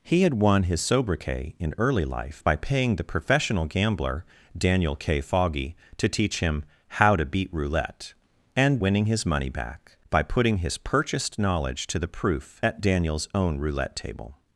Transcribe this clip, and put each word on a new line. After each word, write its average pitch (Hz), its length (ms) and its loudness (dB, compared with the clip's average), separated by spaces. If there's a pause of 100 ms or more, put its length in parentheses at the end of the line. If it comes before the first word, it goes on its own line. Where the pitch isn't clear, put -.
He 175 200 2
had 139 180 2
won 101 220 6
his 87 180 0
sobriquet 80 760 -2
in 82 180 -4
early 113 280 0
life 64 380 -8
by 80 120 4
paying 127 420 0
the 85 60 -4
professional 98 640 0
gambler, 85 580 0 (320)
Daniel 90 380 2
K. 73 260 0
Foggy, 78 540 -2 (220)
to 107 120 0
teach 104 300 -2
him 76 260 0 (220)
"how 104 300 4
to 78 80 0
beat 90 280 -4
roulette," 73 600 -4 (420)
and 135 260 4
winning 101 280 2
his 110 180 0
money 71 240 0
back 62 480 -10 (120)
by 80 140 2
putting 113 360 2
his 85 180 -4
purchased - 600 -4
knowledge 87 500 -2
to - 120 -4
the 80 80 -2
proof - 560 -4
at 113 160 -2
Daniel's 87 560 0
own 90 220 0
roulette 69 380 -4
table. - 420 -12 (180)